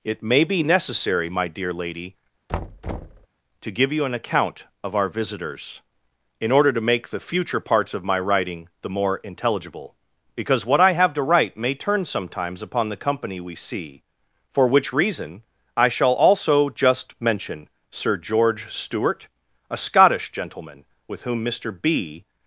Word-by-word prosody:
It 110 0 -6
may 125 +7 +5
be 180 -1 0
necessary, 145 - +2
my 90 0 -2
dear 90 +2 -6
lady, 85 +1 -8 1.5
to - - -7
give 135 +3 +2
you 150 -1 0
an 130 - -3
account 120 - -1 0.2
of 100 +1 -7
our 100 -2 +2
visitors, 110 +1 -7 0.6
in 110 - -2
order 145 +1 +6
to 115 -3 -3
make 120 +1 +1
the - - -6
future 180 0 -2
parts 105 -2 0
of 95 - -6
my 95 -1 +1
writing 90 -3 -1
the - - -6
more 100 0 -1
intelligible; 100 -3 -5 0.4
because - - 0
what 140 +5 +3
I 185 +1 +7
have 180 -1 +3
to 145 - -1
write 170 -2 +3
may 125 +5 -1
turn 205 +6 -1
sometimes 90 - -5
upon 120 -3 -2
the 105 -2 -6
company 135 -10 -4
we 90 0 -11
see: 75 -3 -9 0.5
for 135 - +5
which 135 +1 +2
reason, 140 - -1 0.3
I 120 +1 +5
shall 125 +1 +3
also 145 -3 +4
just 130 -2 +1
mention 105 -9 -3 0.2
Sir - - -1
George 110 0 0
Stuart, - - -2 0.4
a - - -5
Scottish - - +6
gentleman, 70 -2 -10 0.2
with - - -9
whom 120 -2 -3
Mister 115 -1 -3
B. 90 - -2
115 Hz, 160 wpm, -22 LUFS, 95-140 Hz, 1.5 s, I